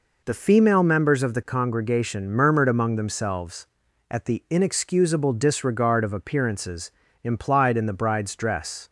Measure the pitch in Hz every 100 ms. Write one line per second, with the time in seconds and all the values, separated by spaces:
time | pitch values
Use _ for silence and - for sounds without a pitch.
0 | _ _ - 117 - 214 220 196 175 156
1 | 147 139 131 117 - 127 123 113 110 120
2 | 113 104 98 110 147 151 131 120 117 110
3 | 107 - 107 92 85 - - _ _ _
4 | _ 120 - 117 _ 165 190 - - 180
5 | 175 160 143 117 143 - 131 113 117 117
6 | 107 101 - 147 123 101 92 85 - _
7 | _ _ 120 117 - 139 127 117 110 95
8 | 113 107 101 - 113 87 - - -